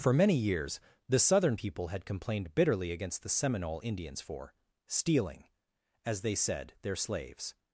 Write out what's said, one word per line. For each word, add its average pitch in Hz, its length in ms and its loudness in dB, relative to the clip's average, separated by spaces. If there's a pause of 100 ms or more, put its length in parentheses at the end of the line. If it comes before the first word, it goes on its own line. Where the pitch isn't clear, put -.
For 123 120 4
many 180 220 6
years 95 440 0 (300)
the 127 100 4
Southern 175 380 4
people 95 320 -4
had 87 180 -6
complained 98 480 -4
bitterly 107 380 2
against 87 320 -6
the 101 100 -6
Seminole 90 480 -2
Indians 87 380 -6
for 69 340 -10 (340)
"stealing," 95 600 0 (580)
as 107 160 -2
they 107 140 0
said, 73 460 -4
their 98 160 -4
slaves. - 580 -6 (180)